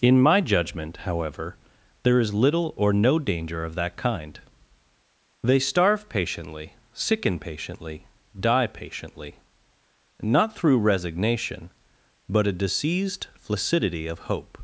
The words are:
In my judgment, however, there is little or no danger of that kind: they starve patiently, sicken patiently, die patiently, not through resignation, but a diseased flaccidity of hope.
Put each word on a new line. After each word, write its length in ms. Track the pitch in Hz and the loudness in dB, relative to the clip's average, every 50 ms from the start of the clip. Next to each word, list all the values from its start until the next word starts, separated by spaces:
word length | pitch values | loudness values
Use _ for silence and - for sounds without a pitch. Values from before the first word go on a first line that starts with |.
In 180 | 123 123 131 127 | 6 6 6 8
my 220 | 127 147 180 202 | 6 6 4 4
judgment, 580 | 180 113 104 87 85 - - 82 78 80 82 | 2 2 2 2 2 0 -6 -8 -8 -8 -10
however, 600 | - - 95 87 85 82 78 76 - 82 87 - _ _ _ _ _ _ _ _ _ _ | -8 -6 -4 -2 -2 -2 -4 -6 -8 -10 -10 -12 _ _ _ _ _ _ _ _ _ _
there 180 | 127 123 123 | 2 4 4
is 120 | 117 107 101 | 2 0 2
little 400 | 104 120 143 151 170 170 156 - | 2 2 4 2 2 -2 -4 -2
or 160 | - 104 104 101 | 0 2 2 4
no 260 | 101 104 123 151 165 | 4 4 4 2 2
danger 460 | 143 107 87 82 82 80 85 82 82 | 0 -2 -2 -2 -4 -4 -4 -4 -6
of 100 | 82 80 | -4 -4
that 220 | 85 87 87 - | -4 -4 -4 -6
kind: 420 | - - 127 113 87 78 78 76 - - - _ _ _ _ _ _ _ _ _ _ _ _ _ _ _ _ _ _ - | -2 -2 -2 -2 -2 -8 -12 -16 -18 -20 -20 _ _ _ _ _ _ _ _ _ _ _ _ _ _ _ _ _ _ 2
they 160 | 117 131 135 | 2 2 2
starve 480 | 135 - - 180 180 202 214 202 - | 2 0 2 2 4 4 2 0 -4
patiently, 680 | _ - 104 87 - - 85 80 82 78 78 78 - _ _ _ _ _ | _ -2 -2 -2 -2 -4 -10 -10 -12 -12 -12 -14 -14 _ _ _ _ _
sicken 440 | - - - 220 220 - 104 90 | -8 -2 -2 -2 0 0 -2 -2
patiently, 680 | 82 - 85 78 76 - - 85 - 82 80 78 78 - _ _ _ _ _ - 98 98 113 | -2 -6 -8 -10 -8 -10 -12 -12 -10 -10 -10 -10 -10 -14 _ _ _ _ _ -10 -2 0 2
die 180 | 120 131 123 | 2 2 0
patiently, 760 | 107 - - 87 82 - - - 85 _ 80 76 73 - _ _ _ _ _ _ _ _ _ _ _ _ _ _ _ _ - | -2 -4 -12 -14 -12 -12 -14 -14 -14 _ -14 -14 -14 -14 _ _ _ _ _ _ _ _ _ _ _ _ _ _ _ _ -6
not 340 | - 107 120 160 214 220 - | -2 2 2 2 2 2 -2
through 320 | - - 156 135 120 104 | 0 2 4 4 6 4
resignation, 840 | 107 98 95 90 87 82 85 101 113 120 110 - - 80 76 82 87 _ _ _ _ _ _ _ _ _ _ _ - | 4 2 2 0 -4 -2 0 0 0 0 -2 -4 -8 -10 -12 -14 -18 _ _ _ _ _ _ _ _ _ _ _ 0
but 180 | 98 107 104 | 0 2 2
a 140 | 101 95 87 | 2 0 0
diseased 640 | 98 92 - - - 156 175 185 196 196 - - - - - | -2 -2 -2 -2 -2 -2 0 0 -2 -4 -6 -10 -14 -16 -16
flaccidity 720 | - _ - 104 98 - - - 170 127 90 85 80 80 | -20 _ -4 -4 -4 0 0 0 2 0 0 -2 -4 -4
of 120 | 80 82 - - - | -6 -6 -8 -4 -4
hope. 280 | 104 80 - _ - - | -4 -4 -4 _ -20 -20